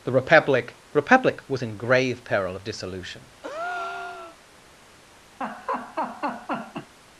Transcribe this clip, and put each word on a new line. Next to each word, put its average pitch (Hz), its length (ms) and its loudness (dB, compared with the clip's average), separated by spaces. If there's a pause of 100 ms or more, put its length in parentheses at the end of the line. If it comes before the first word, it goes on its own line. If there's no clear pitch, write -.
The 139 80 -2
Republic 127 640 4 (180)
Republic 240 540 4
was 131 140 -4
in 110 160 -6
grave 127 460 2
peril 95 320 -2
of 95 100 -10
dissolution. 95 640 -10 (4000)